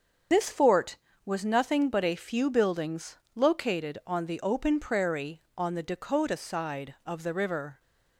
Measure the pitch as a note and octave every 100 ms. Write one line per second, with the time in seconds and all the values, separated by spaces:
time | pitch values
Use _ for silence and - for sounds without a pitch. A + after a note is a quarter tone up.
0 | _ _ _ F#4 - - C4+ F3+ - -
1 | _ _ - G3 G#3 A3+ B3 D4 C#4+ A3
2 | F3+ E3+ - A#3 C#4 A#3+ G3+ E3+ D#3 E3
3 | - - _ A3 C#4+ E4 B3 F3 D#3 D3
4 | - F3 E3+ E3 F#3+ B3+ - D4+ - G#3+
5 | F3+ D#3 C#3+ D#3+ _ - F3 F3 D#3+ F3+
6 | - C#4+ D#4 F3 - F3 D#3+ C#3+ C#3 -
7 | - E3 E3+ E3+ G3 E3 C#3+ C#3 _ _
8 | _